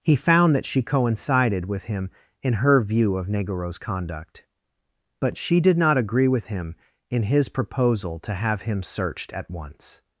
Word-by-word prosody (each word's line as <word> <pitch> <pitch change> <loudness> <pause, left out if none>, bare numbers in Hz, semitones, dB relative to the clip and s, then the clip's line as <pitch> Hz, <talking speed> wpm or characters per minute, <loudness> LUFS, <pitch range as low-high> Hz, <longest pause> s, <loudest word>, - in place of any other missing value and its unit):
He 155 -3 +4
found 165 +2 +5
that 135 - -1
she 130 - +2
coincided 125 -5 +1
with 100 0 -5
him 95 -4 -5 0.3
in 130 -3 0
her 135 +5 +5
view 110 -2 +1
of 95 0 -6
Negoro's 95 -4 -4
conduct; 85 -5 -8 0.7
but - - -2
she 175 - +3
did 180 0 +5
not 155 -4 +4
agree 125 +2 +2
with 130 -3 0
him 90 -6 -7 0.3
in 120 -2 -1
his 140 +5 +2
proposal 115 -10 -1
to 105 - -6
have 105 0 -2
him 105 -4 -3
searched 95 - -4
at - - -8
once. 85 -5 -9
110 Hz, 170 wpm, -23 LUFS, 95-130 Hz, 0.7 s, found